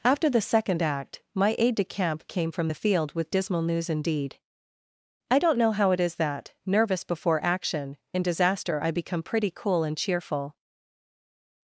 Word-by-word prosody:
After 285 +5 +4
the 235 -2 +4
second 205 -5 +1
act, 145 -4 -2
my 200 +3 +3
aide 235 +1 +4
de 200 - +2
camp 175 -5 -3
came 165 -3 -2
from 165 -2 -2
the 155 - -2
field 165 -3 0
with 165 -1 -3
dismal 190 -3 0
news 165 0 -1
indeed. 150 -3 -2 0.9
I 260 - +7
don't 320 -1 +4
know 230 -2 +4
how 200 -2 +3
it 180 - +1
is 175 -1 0
that, 150 -4 -3
nervous 195 -1 +2
before 165 -2 0
action, 155 -5 -1 0.2
in 185 0 0
disaster 180 -2 +1
I 165 - +1
become 170 +1 -3
pretty 205 +1 -1
cool 180 -6 0
and 155 0 -3
cheerful. 150 -5 -2
175 Hz, 175 wpm, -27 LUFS, 160-200 Hz, 0.9 s, I